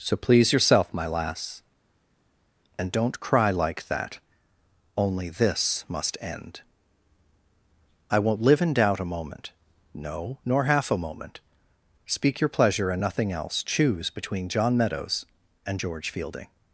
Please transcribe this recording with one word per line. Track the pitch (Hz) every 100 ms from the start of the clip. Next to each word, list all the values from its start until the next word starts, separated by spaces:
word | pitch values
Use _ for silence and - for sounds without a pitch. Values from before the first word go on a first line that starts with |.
So | - 101
please | - 120 117
yourself, | 135 - 117 90
my | 87
lass, | 82 82 80 80 - - _ _ _ _ _ _ _ _ _ _ _ -
and | 92
don't | 113 120 -
cry | - 131 107
like | 92 80 - -
that; | - - - _ _ _ _ _ _ _ -
only | 101 92 90
this | 82 113 - - - -
must | 80 - -
end. | 92 80 - - _ _ _ _ _ _ _ _ _ _ _ _ _ _ _
I | 104
won't | 104 110
live | 120 147
in | 170
doubt | 123 104 95
a | 90
moment, | 85 78 - - _ _ _ _
no, | - 76 80 92 135
nor | 123 131
half | 135 147 -
a | 98
moment. | 82 58 - - _ _ _ _ _ _
Speak | - - 185 -
your | 151
pleasure | - 117 98 92
and | 90
nothing | 98 - 104
else; | 87 78 -
choose | - - 151 87 -
between | - - 98 92
John | 110 117 123
Meadows | 113 73 - - - _ _ _ -
and | 95
George | 92 80 -
Fielding." | 95 82 67 - _ _